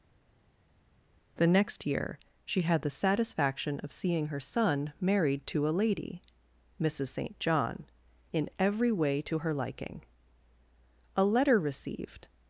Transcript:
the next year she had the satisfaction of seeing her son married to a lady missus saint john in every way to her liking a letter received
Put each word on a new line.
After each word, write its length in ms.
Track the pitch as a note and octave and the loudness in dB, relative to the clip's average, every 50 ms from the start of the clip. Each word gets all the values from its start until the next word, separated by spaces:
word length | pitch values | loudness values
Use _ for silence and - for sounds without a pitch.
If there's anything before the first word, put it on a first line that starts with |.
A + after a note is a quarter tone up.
| _ _ _ _ _ _ _ _ _ _ _ _ _ _ _ _ _ _ _ _ _ _ _ _ _ _ _ | _ _ _ _ _ _ _ _ _ _ _ _ _ _ _ _ _ _ _ _ _ _ _ _ _ _ _
the 100 | - E3+ | 2 4
next 380 | E3+ F3+ F#3+ G#3 - - - - | 6 6 4 4 2 -2 -6 -4
year 340 | - - - - - - - - _ _ _ _ | -2 -2 -2 -2 -4 -8 -12 -16 _ _ _ _
she 160 | - - F#3+ | -2 -2 0
had 200 | E3 E3 E3+ D3+ | 2 4 2 2
the 80 | - D3 | 2 -2
satisfaction 880 | - - - F#3+ G3 A3 A3+ - - - C#3+ C3+ C3 - - D3+ C#3+ - | -2 0 0 2 2 2 0 -2 0 0 0 0 0 -2 -4 -4 -4 -4
of 100 | - - | -6 -8
seeing 360 | - - - F3+ E3+ E3 D3+ | -8 -4 -2 0 0 0 0
her 120 | D3+ D3+ C#3 | -2 -4 -6
son 540 | - - - A#3 A3+ F#3 D3 C#3 C#3+ D3+ - - | -6 -4 0 2 2 2 2 0 -2 -4 -6 -2
married 460 | F#3 F#3 G3+ G3+ F3 C#3+ C#3 C#3 - | 0 2 2 4 2 2 0 -2 -4
to 200 | - - D3+ C#3+ | -2 -2 0 0
a 100 | D3+ D#3+ | 2 2
lady 460 | F#3 G#3+ A3+ G3+ - - - - F3 _ - _ _ _ _ _ _ _ _ _ - | 0 0 0 0 -2 -4 -8 -10 -12 _ -20 _ _ _ _ _ _ _ _ _ -2
missus 320 | D#3+ D#3 - - C3+ B2+ | -2 -2 0 -2 -6 -4
saint 280 | - - - - - - | -4 -6 -6 -6 -8 -4
john 460 | - - D#3+ D3 A#2+ - - - D3+ - _ _ _ _ _ _ _ _ | 0 2 2 2 2 0 -4 -8 -14 -18 _ _ _ _ _ _ _ _
in 180 | - - G3+ - - - | -2 -2 -2 -2 -2 0
every 320 | F#3+ G3+ G#3 A3 A#3+ A#3+ | 0 0 2 2 0 0
way 300 | A3 F3+ D#3 C#3+ C#3 C#3+ D#3+ | 2 2 2 2 0 0 -2
to 160 | - D#3+ D#3+ | -2 -4 -2
her 140 | D#3 E3 D3+ | 0 -2 -2
liking 500 | C#3 B2 A#2 - - - - - D#3+ - - _ _ _ _ _ _ _ _ _ _ _ _ _ _ _ _ _ _ _ _ _ | -2 -2 -4 -6 -8 -10 -10 -10 -12 -16 -18 _ _ _ _ _ _ _ _ _ _ _ _ _ _ _ _ _ _ _ _ _
a 80 | F#3+ F#3+ | 2 2
letter 340 | G3+ G#3+ A#3+ C#4 C#4+ B3 | 4 4 4 4 6 4
received 680 | G3+ D#3 D3 C#3 - - D3 - - - - - - - - _ _ _ | 4 4 0 -4 -4 -8 -8 -8 -8 -10 -12 -12 -20 -20 -20 _ _ _